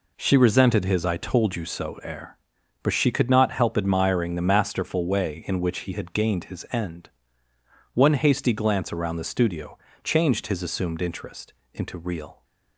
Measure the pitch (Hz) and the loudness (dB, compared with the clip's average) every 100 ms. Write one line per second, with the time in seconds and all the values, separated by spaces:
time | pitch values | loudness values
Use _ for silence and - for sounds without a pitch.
0 | _ _ - 139 120 110 127 110 92 92 | _ _ 2 6 6 6 4 4 2 0
1 | 87 85 - 123 107 90 82 - 78 - | 0 -4 0 0 0 -2 -8 -6 -8 -8
2 | - 78 - - _ _ _ _ 110 - | -10 -10 -14 -20 _ _ _ _ -2 0
3 | 127 - 123 127 127 - 120 110 98 95 | 0 0 2 4 4 2 0 2 2 2
4 | 95 90 85 87 90 104 98 - 90 92 | 2 2 0 -2 2 2 2 -4 -2 -2
5 | 87 98 87 78 90 95 90 - - 98 | 0 0 -2 -4 -4 -2 -2 -4 -8 -8
6 | 87 - 110 95 - 92 - 117 98 85 | -4 -2 0 -2 -4 -14 -6 -4 -4 -8
7 | - _ _ _ _ _ _ _ _ - | -18 _ _ _ _ _ _ _ _ 4
8 | 143 147 151 135 127 107 107 101 90 85 | 4 6 2 2 0 0 2 0 -2 -4
9 | 85 82 80 - 120 80 73 - _ _ | -4 -4 -6 0 0 0 -10 -16 _ _
10 | - 208 170 117 - 92 90 - 90 82 | -2 0 2 0 -2 -4 -4 -4 -4 -2
11 | 87 - - - - _ _ - 92 87 | -4 -6 -14 -16 -20 _ _ -8 -8 -6
12 | 87 87 73 - _ _ _ | -6 -6 -8 -16 _ _ _